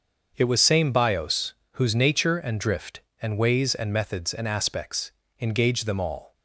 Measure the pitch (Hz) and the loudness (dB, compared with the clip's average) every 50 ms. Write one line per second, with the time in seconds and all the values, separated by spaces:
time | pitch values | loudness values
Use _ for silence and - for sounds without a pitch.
0 | _ _ _ _ _ _ _ - 127 120 123 110 - - 156 160 160 143 117 127 | _ _ _ _ _ _ _ 0 2 2 4 2 4 4 4 4 2 2 2 2
1 | 120 113 101 85 76 - - - - - - _ _ _ _ - 131 113 104 120 | 2 2 2 0 -2 -2 -4 -4 -4 -8 -10 _ _ _ _ 0 0 2 2 4
2 | 127 147 147 - - 165 170 175 156 131 113 104 95 110 95 80 - - - - | 4 4 2 2 0 0 -2 -2 -4 -4 -4 -2 0 0 -2 -2 -4 -12 -18 -18
3 | _ _ _ _ - 110 107 101 113 120 123 127 135 127 - - 113 104 101 110 | _ _ _ _ -6 -4 0 2 2 2 4 2 2 0 -2 -2 -2 0 0 0
4 | 104 - - 90 85 - - - 113 110 107 101 - - - 90 82 - - - | 0 -2 -6 -6 -4 -6 -6 -4 -4 -2 -2 -2 -2 -2 -4 -6 -8 -6 -8 -8
5 | - - _ _ _ _ _ _ 120 113 104 117 117 123 127 - 113 110 98 98 | -8 -10 _ _ _ _ _ _ -4 -2 2 2 2 2 2 0 -2 -2 -2 -2
6 | 92 82 73 - - - _ _ | -2 -4 -6 -8 -12 -20 _ _